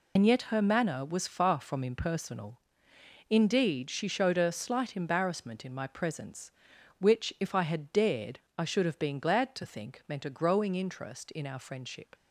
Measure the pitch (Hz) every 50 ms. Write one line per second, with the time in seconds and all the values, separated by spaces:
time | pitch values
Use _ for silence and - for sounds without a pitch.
0 | _ _ _ 196 202 214 247 247 - - 226 220 208 202 214 240 247 190 131 131
1 | 135 147 170 185 - - - - 180 185 170 131 - - 151 135 131 127 123 -
2 | - 170 165 156 - - 120 117 107 104 120 _ _ _ _ _ _ _ _ -
3 | - - - - - _ 220 220 220 196 240 262 262 208 147 127 131 - - -
4 | - 190 - - 196 180 175 175 175 170 170 - - - 240 254 254 - - 190
5 | 175 160 170 180 190 185 165 - _ 120 113 113 - 131 127 135 135 135 _ -
6 | 185 165 143 - - - - - - - _ _ _ _ - - - - _ _
7 | 185 202 226 220 - - - _ 196 - - 190 175 151 170 156 147 143 - 208
8 | 220 208 147 113 107 113 123 - _ _ _ - 165 - - 208 180 165 147 _
9 | 160 147 139 139 - 160 190 233 269 254 _ - 180 - - - 104 131 - -
10 | _ - 151 135 - 147 131 - 160 170 185 208 214 196 185 185 190 185 - -
11 | - 104 123 - - - - 160 143 139 131 131 - - 135 131 127 - - -
12 | - _ - _ _ _